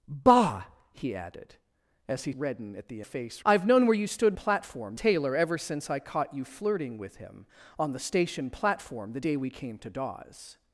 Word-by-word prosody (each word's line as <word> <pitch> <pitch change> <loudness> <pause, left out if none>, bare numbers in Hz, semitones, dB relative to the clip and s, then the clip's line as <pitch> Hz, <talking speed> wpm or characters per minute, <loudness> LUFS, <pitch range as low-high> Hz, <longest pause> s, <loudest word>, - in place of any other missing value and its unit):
Bah!" 190 - +6 0.3
he - - -6
added 475 0 -13 0.5
as 135 -1 -4
he 140 - -4
redden 125 -7 -6
at - - -15
the 115 -4 -11
face; 120 +1 -10
"I've 205 -2 +6
known 250 +1 +7
where 225 - +6
you 210 -1 -1
stood 210 0 +2
platform 130 - -3
Taylor 150 - +2
ever 170 0 +2
since 155 -2 -6
I 140 -2 -2
caught 140 - -4
you 135 -2 -6
flirting 150 - -4
with 95 -2 -12
him - - -18 0.3
on 155 -3 -1
the 130 - -8
station 170 -4 -1
platform 120 - -3
the 135 - -7
day 150 0 -1
we 130 -2 -3
came 120 -7 -11
to - - -13
Dawes. - - -10
145 Hz, 190 wpm, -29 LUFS, 130-200 Hz, 0.5 s, known